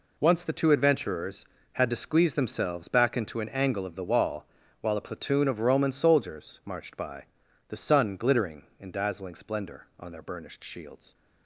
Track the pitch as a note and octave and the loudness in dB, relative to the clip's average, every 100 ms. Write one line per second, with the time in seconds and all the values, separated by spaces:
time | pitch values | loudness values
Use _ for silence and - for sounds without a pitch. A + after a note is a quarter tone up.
0 | _ _ D#3 F3 - - D#3+ C#3 C#3+ C3+ | _ _ 4 4 0 0 4 6 4 2
1 | - F2 F#2 - - _ _ - B2 A#2 | -2 -4 -4 -8 -18 _ _ 0 2 0
2 | - D#3+ E3+ C#3 B2 - F#2 F2 E2+ B2 | 2 4 4 2 -2 0 -4 -4 0 2
3 | A#2+ B2+ G#2+ A2+ G#2+ C3 C#3 G2+ F#2 E2 | 2 0 -4 -4 -4 0 0 0 -4 -6
4 | F2+ A#2+ F2+ D2 _ _ _ _ A2 G#2+ | 0 2 2 -2 _ _ _ _ -2 -2
5 | - A2 - C#3+ C#3 G#2+ A#2 C3+ C#3 C3 | -4 -10 -2 0 0 0 2 2 2 2
6 | E3 D#3 F#2+ D#2 - - - F2+ - - | 4 4 2 -12 -14 -16 -10 -10 -10 -8
7 | D#2+ C#2+ - _ _ _ _ G#2 - D3 | -8 -8 -16 _ _ _ _ -12 2 4
8 | A2 F#2 A#2+ B2+ F#2 D2+ _ _ G2 G2 | 4 0 2 2 0 -8 _ _ -10 -2
9 | G#2 F#2+ F#2+ E2+ - G#2+ F2 C#2 - _ | -2 -2 -10 -12 -6 -6 -6 -12 -20 _
10 | F2+ E2 D#2 F2 D2+ - - F2+ D2+ C#2 | -14 -12 -10 -10 -10 -16 -14 -12 -14 -16
11 | - _ _ _ | -20 _ _ _